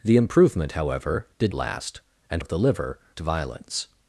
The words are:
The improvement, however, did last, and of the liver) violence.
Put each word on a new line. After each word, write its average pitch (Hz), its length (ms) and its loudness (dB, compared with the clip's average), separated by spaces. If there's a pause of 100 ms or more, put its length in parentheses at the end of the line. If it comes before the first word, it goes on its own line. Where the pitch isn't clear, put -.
The 113 140 6
improvement, 120 540 4
however, 73 560 -4 (100)
did 104 160 0
last, - 460 -8 (300)
and 85 140 -4
of 82 100 -8
the 82 100 -2
liver) 80 400 0 (200)
violence. 78 720 -6 (200)